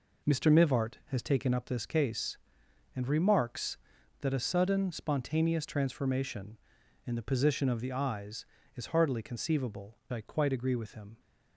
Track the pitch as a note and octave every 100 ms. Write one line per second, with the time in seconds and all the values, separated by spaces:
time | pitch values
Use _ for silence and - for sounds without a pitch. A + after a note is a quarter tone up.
0 | _ _ - C#3 D#3 D#3 E3 B2+ A2+ -
1 | - B2+ - C3+ C3 B2 - B2 - D#3+
2 | C3 A2 - - _ _ _ _ _ C3
3 | B2 D3+ F#3 G3 A#2+ - - - _ _
4 | _ _ C3+ C3 - F3 F#3 G3 F#3+ -
5 | - C#3 - D#3+ E3 E3 - C#3+ C3+ -
6 | C3+ C3 C3+ G#2 F#2+ A2 _ _ _ _
7 | - A#2+ - C3 D3 - C3+ A#2+ B2 B2+
8 | C#3 G#2 G#2 G#2+ - _ _ - - E3
9 | D#3+ A#2+ - A#2+ - D3+ B2+ G#2+ G2+ -
10 | _ A#2 - - C#3+ C3 B2+ B2 A2 A2+
11 | G2+ A2 _ _ _